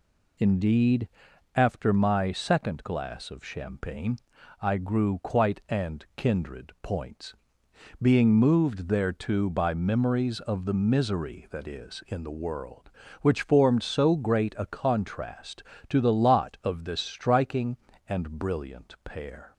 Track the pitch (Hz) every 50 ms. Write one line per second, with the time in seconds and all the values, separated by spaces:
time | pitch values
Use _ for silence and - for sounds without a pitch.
0 | _ _ _ _ _ _ _ _ 117 101 95 90 98 107 113 117 120 120 123 123
1 | 113 - _ _ - _ _ _ _ _ _ 131 127 120 - - - 113 101 101
2 | 101 104 104 98 95 95 90 - - - 175 160 - 113 85 73 - - 90 73
3 | 69 65 62 - - - - 69 - - - 82 69 69 69 73 - 87 71 71
4 | 85 110 123 - _ _ _ _ - - - _ - 101 101 98 92 95 107 110
5 | 107 101 98 92 - - - 120 110 104 98 - _ - 117 104 92 82 78 73
6 | - _ _ - - 127 107 92 80 71 65 64 - - - _ - - 104 85
7 | 65 65 - _ - - - _ _ _ _ _ _ _ _ _ - - - -
8 | 120 127 127 127 117 113 107 110 123 143 165 165 165 147 110 95 90 87 104 101
9 | 98 92 87 _ - - 107 101 101 98 82 85 85 85 85 85 87 95 110 120
10 | 123 123 123 123 127 123 117 - - - 107 92 92 101 98 98 98 107 127 139
11 | 135 110 101 87 78 67 - - - - - 76 71 73 71 65 58 - - -
12 | - _ 101 87 80 76 76 78 82 85 78 71 65 - - - _ - _ -
13 | - - - - - 143 139 - - - 151 143 135 131 123 117 - - - -
14 | 139 156 170 156 120 110 113 110 110 107 - 110 101 - - - - 131 123 110
15 | 95 - - - 62 58 - - - - - - - - - - - _ - 139
16 | 120 120 110 110 113 123 127 104 - 62 - _ - 104 90 85 82 92 85 -
17 | - - - - - 123 123 127 135 _ - 131 120 120 123 _ _ _ - _
18 | _ - 101 92 85 78 78 76 92 95 90 78 71 65 64 64 - _ - _
19 | _ - - 80 73 69 64 - - - _